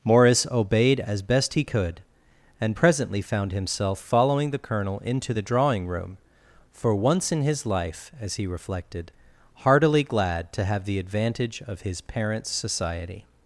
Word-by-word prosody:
Morris 120 +1 +7
obeyed 115 +3 +4
as 105 -3 -4
best 130 +7 +2
he 155 - +2
could, 90 -8 -3 0.6
and 110 -1 -2
presently 140 -12 +3
found 100 -2 -3
himself 95 0 -2
following 140 +4 +2
the 140 - -3
Colonel 100 -4 -4
into 125 +1 -2
the 110 -3 -2
drawing 120 -3 +1
room, 90 +1 -7 0.6
for 115 -3 0
once 165 - +2
in 155 -4 0
his 145 -1 0
life, 90 - -4
as 100 -4 -5
he 105 - -4
reflected, 90 -1 -8 0.4
heartily 150 +2 +5
glad 90 -10 -2
to 105 - -2
have 100 -1 -2
the 100 -1 -3
advantage 115 +6 -3
of 95 -4 -10
his 90 -3 -6
parent's 110 +3 -4
society. 85 -2 -4
110 Hz, 155 wpm, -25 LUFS, 95-125 Hz, 0.6 s, Morris